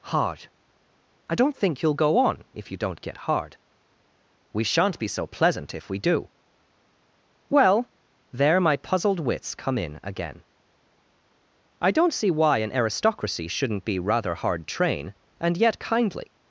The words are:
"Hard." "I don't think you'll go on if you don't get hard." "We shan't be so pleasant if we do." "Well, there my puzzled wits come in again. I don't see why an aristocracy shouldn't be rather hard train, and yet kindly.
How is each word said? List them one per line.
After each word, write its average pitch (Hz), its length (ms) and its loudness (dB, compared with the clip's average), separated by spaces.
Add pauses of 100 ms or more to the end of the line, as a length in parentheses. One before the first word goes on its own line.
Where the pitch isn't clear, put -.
"Hard." 107 480 -4 (800)
"I 165 60 0
don't 269 200 2
think 170 260 0
you'll 156 120 2
go 156 240 2
on 110 260 0 (100)
if - 180 -12
you 92 60 -8
don't 92 240 -4
get - 280 -10
hard." 87 280 -4 (960)
"We 110 100 0
shan't 180 360 0
be 107 80 -4
so 87 200 -4
pleasant 127 460 0
if - 160 -10
we 101 100 -4
do." - 300 0 (1200)
"Well, 240 360 4 (460)
there 143 280 2
my 160 180 2
puzzled 185 420 0
wits 120 360 -4
come 131 220 -2
in 76 260 -4
again. 92 400 -8 (1400)
I 185 120 4
don't 320 220 4
see - 160 0
why 156 300 4
an 110 120 -2
aristocracy 113 760 0
shouldn't 107 380 -2
be 98 140 0
rather 98 360 0
hard 85 320 -2
train, 104 480 -2 (240)
and 170 180 0
yet 220 220 2
kindly. - 520 -2 (200)